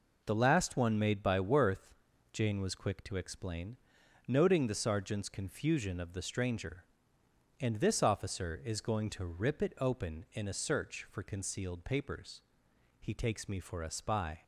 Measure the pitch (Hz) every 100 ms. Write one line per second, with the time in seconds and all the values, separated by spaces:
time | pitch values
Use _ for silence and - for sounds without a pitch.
0 | _ _ - 107 123 170 - - 117 107
1 | 107 104 101 95 95 147 110 95 - -
2 | _ _ _ - 107 101 95 - 101 95
3 | - 92 - - 95 85 95 123 _ _
4 | _ - - 131 180 185 123 104 120 104
5 | 95 104 - - 98 - 147 160 101 90
6 | 85 87 - - 123 113 80 90 _ _
7 | _ _ _ _ _ _ 123 107 185 -
8 | 120 101 98 - 90 80 131 107 - 107
9 | 107 - 90 85 120 151 196 - 131 123
10 | 87 78 - - 101 - - 131 - -
11 | - - - 101 95 - 92 87 - 135
12 | - 85 - - _ _ _ _ _ _
13 | - 107 120 107 - 95 - 87 80 -
14 | - 107 82 78